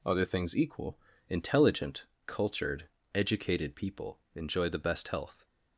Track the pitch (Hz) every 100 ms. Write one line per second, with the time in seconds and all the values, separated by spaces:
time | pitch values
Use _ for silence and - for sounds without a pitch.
0 | - 92 92 92 87 117 165 - 76 -
1 | _ _ _ 87 - 139 139 - 73 -
2 | - _ - - 101 - 73 71 78 _
3 | _ 101 104 107 - 87 73 - 95 -
4 | - - _ - 78 92 87 78 87 82
5 | - 80 - - _ _ _